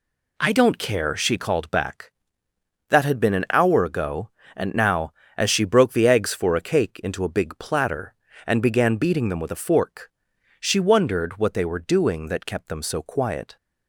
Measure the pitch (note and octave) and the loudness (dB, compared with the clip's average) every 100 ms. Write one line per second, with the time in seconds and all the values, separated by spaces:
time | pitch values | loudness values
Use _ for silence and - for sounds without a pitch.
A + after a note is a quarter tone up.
0 | _ _ _ _ G#3 A3+ A#3+ - - G2 | _ _ _ _ 0 4 4 2 -4 -2
1 | D2+ C#2+ - A2 - F2 - F2+ C2+ - | -2 -2 -2 -2 -2 -4 0 -2 -2 -10
2 | - _ _ _ _ _ _ _ _ D3 | -20 _ _ _ _ _ _ _ _ 2
3 | C#3 C3 G#2+ G2 - C#3 F3+ D3 E2+ F2+ | 4 0 0 0 0 2 4 4 2 -2
4 | D2+ D2 A2 _ - - G2 - G#2+ F2 | -4 -6 -10 _ -20 -8 -4 0 2 0
5 | D#2+ _ _ - - - G#2 A#2+ B2+ B2 | -4 _ _ -4 -2 0 2 4 4 4
6 | A#2 B2 G2 - F#2 E2+ - D#3+ G#2 - | 4 4 0 -2 0 0 0 0 0 -6
7 | G2 F#2+ F2+ G2+ D#2+ - - D3+ B2+ D#2 | -8 -4 -2 -2 -4 -8 -6 -2 -2 -4
8 | F#2+ _ _ - - A2+ A#2 A#2 A#2 A2 | -10 _ _ -16 -2 0 2 2 2 0
9 | E3+ D#3+ A2+ E2+ D#2+ F#2+ - E3+ - - | 0 0 -2 -2 -6 -8 0 0 0 -8
10 | - _ _ _ _ _ - G3+ F3+ A3 | -20 _ _ _ _ _ -2 0 4 2
11 | D3 F#2 E2+ G2 G#2+ G#2 F2 F2 E2+ F#3+ | 2 -2 -4 -2 -2 0 -4 -4 -2 0
12 | C#3+ E2 D#2+ E2+ - F#2 - D#2+ - E2 | 0 -2 -6 -8 -6 -10 -8 -8 -6 -6
13 | - - B2 D2+ - - _ _ | -6 -4 -2 -4 -10 -20 _ _